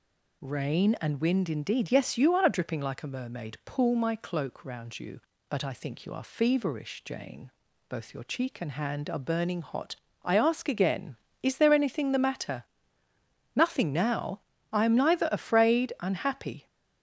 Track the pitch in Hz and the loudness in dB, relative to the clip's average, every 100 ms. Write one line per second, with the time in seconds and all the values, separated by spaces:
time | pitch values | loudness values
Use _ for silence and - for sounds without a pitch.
0 | _ _ _ _ 135 143 139 160 202 233 | _ _ _ _ -6 -4 0 2 4 2
1 | 151 143 160 190 170 151 147 254 180 262 | 0 0 2 2 0 -2 0 -2 4 4
2 | 262 - 294 359 359 185 165 156 139 131 | 4 2 2 4 2 2 -2 -2 -4 -4
3 | 143 131 120 120 113 - - - 240 240 | -8 -8 -8 -8 -10 -12 -6 2 2 2
4 | 226 226 - 165 135 - 135 120 117 - | 0 -2 -4 -4 -4 -8 -10 -10 -10 -10
5 | 117 - _ _ _ 139 139 127 139 117 | -10 -12 _ _ _ -4 -4 -6 -10 -10
6 | - 110 110 - 233 262 180 117 - - | -10 -10 -10 0 2 2 0 -4 -10 -14
7 | - 95 98 - 127 _ _ _ _ 120 | -10 -10 -10 -14 -16 _ _ _ _ -8
8 | - - 120 - 254 - 160 127 143 147 | -8 -14 -10 -4 -4 -4 -8 -4 -4 -4
9 | 147 160 131 165 175 175 147 - - - | -4 -4 -2 -2 0 -4 -6 -8 -8 -14
10 | _ _ - 196 294 320 - 208 170 113 | _ _ 0 4 4 0 -4 2 2 2
11 | 101 120 _ _ 262 - 302 294 285 - | -6 -14 _ _ -4 4 6 6 4 0
12 | 277 269 262 262 - 123 - _ _ _ | 0 2 0 -2 -6 -8 -10 _ _ _
13 | _ _ _ _ _ - 330 - 165 143 | _ _ _ _ _ 2 2 2 0 2
14 | 220 202 - 208 _ _ _ 214 226 233 | 0 0 -4 -8 _ _ _ 2 4 6
15 | 285 339 339 196 - 226 226 240 247 - | 4 4 0 -2 2 6 6 4 0 -4
16 | 180 185 262 247 143 139 _ _ _ _ | -4 -2 -4 -4 -8 -10 _ _ _ _